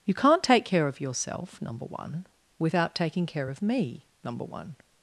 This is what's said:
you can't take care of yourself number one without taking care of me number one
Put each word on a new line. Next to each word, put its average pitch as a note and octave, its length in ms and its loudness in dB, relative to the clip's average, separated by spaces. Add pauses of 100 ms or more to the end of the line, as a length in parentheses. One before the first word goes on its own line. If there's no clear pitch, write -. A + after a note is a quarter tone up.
you G3 80 2
can't D4+ 300 6
take B3 220 6
care D#3+ 220 2
of C#3 120 -6
yourself - 640 -6
number - 240 -8
one - 400 -10 (320)
without E3 380 2
taking F3 300 0
care C3+ 260 -6
of C#3 120 -8
me G#3 440 -2 (180)
number A#2+ 220 -8
one B2+ 300 -12 (280)